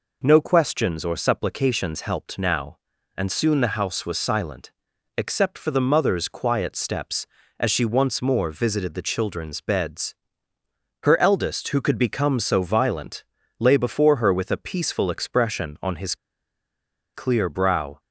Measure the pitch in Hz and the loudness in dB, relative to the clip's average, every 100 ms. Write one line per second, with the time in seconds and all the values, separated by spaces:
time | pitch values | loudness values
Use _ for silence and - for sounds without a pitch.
0 | _ _ 127 156 - 170 151 - 104 80 | _ _ 4 4 6 2 2 -2 -2 -2
1 | 85 82 - 117 101 - 135 117 87 78 | -4 0 0 0 -2 0 0 0 -4 -6
2 | - 87 - - 92 80 71 - _ _ | -4 -6 -6 -4 -2 -2 -4 -16 _ _
3 | _ - 95 - 156 147 120 101 98 - | _ -6 -4 0 0 2 0 -2 -4 -4
4 | - 82 - 107 82 65 - _ _ _ | -6 -4 -2 -2 -2 -10 -20 _ _ _
5 | _ - 110 - 190 - - 131 127 151 | _ -6 -6 -2 -2 -2 -2 0 2 2
6 | 127 90 - - 120 117 90 - - 87 | 2 -2 -4 -4 -2 0 -2 -6 -6 -6
7 | - - - _ _ _ 110 - 113 120 | -6 -8 -10 _ _ _ -2 0 2 2
8 | 135 - 127 123 82 78 117 101 90 82 | 0 0 0 0 0 -2 -2 0 -4 -6
9 | - - 110 85 80 73 - 98 80 78 | -6 -4 -4 -4 -8 -8 -2 -2 -2 -6
10 | - _ _ _ _ _ _ _ _ _ | -12 _ _ _ _ _ _ _ _ _
11 | - 156 190 190 87 - - 139 135 113 | 2 4 4 2 0 -4 -2 0 0 0
12 | 120 - 143 131 - 101 87 107 127 82 | 0 0 0 0 0 0 2 0 2 -2
13 | - - _ _ _ _ 120 139 120 - | -8 -14 _ _ _ _ 4 4 2 4
14 | 151 139 110 92 92 98 - 180 165 - | 4 6 4 2 0 -4 -4 -4 -4 -2
15 | 95 85 - 127 113 - 78 73 92 82 | -2 -2 -2 0 0 -2 -6 -4 -6 -4
16 | 90 - _ _ _ _ _ _ _ _ | -6 -8 _ _ _ _ _ _ _ _
17 | _ - - 120 90 76 95 85 71 71 | _ -6 0 2 0 2 2 2 -2 -12
18 | _ | _